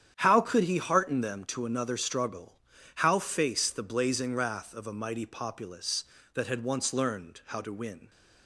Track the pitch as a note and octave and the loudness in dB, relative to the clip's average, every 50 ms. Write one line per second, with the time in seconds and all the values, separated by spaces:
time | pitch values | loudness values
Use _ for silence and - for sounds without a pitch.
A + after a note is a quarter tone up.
0 | _ - - - - F#3+ G3+ A#3 A3+ - - A#3+ F#3 E3+ F#3 D#3+ - - E3 F#3 | _ -20 -8 4 6 8 8 8 6 6 4 4 4 4 0 -2 0 4 4 4
1 | F3+ - C#3+ C3 A2+ G#2+ G2+ G2 F#2+ - - B2+ A#2+ A#2 A#2 B2 A#2+ A#2 B2 A2+ | 4 4 0 0 0 -2 -4 -6 -8 -8 -6 -4 -4 -2 -2 -2 -2 -2 -2 -2
2 | - - - C3 B2 A#2 G2 F2+ F2 - _ _ _ _ - - - - - - | -2 -2 0 0 0 0 -4 -10 -14 -16 _ _ _ _ -20 -20 -20 -16 -4 4
3 | - D#3+ F#3 G3 - - - - D#3 C3 G#2 - - - - - A2 F#2 A2 B2 | 4 4 4 4 0 -2 0 2 2 2 2 0 0 0 -2 -4 -6 -2 0 2
4 | B2+ B2+ C3 A#2+ C3 B2+ B2 B2 B2 A#2 G#2+ G2 - - - A2+ G#2+ A2 G#2 G#2+ | 2 2 2 0 -2 -2 -2 -2 -2 -2 -4 -6 -10 -12 -14 -10 -10 -8 -8 -6
5 | A2 A2+ A#2 A#2 A2 G#2+ - - B2 A2+ G#2+ - A2+ F2+ F2 F2 - - - - | -6 -4 -4 -6 -6 -8 -8 -8 -8 -8 -6 -8 -12 -12 -12 -8 -6 -4 -4 -4
6 | - - - - - _ _ B2+ A#2 G2+ B2+ A#2+ A#2 B2 C3+ C3 - - - B2+ | -6 -8 -20 -20 -20 _ _ -4 -2 -2 -2 -2 0 -2 -2 0 -2 0 0 0
7 | C3 B2+ A2 F#2+ E2+ E2 E2 - - - - A2 G2+ A2 G2+ G2+ A#2+ A2 F#2+ D#2+ | 0 0 -2 -4 -10 -14 -18 -20 -14 -10 -10 -8 -8 -8 -8 -8 -8 -8 -10 -12
8 | - - _ _ _ _ _ _ _ | -18 -20 _ _ _ _ _ _ _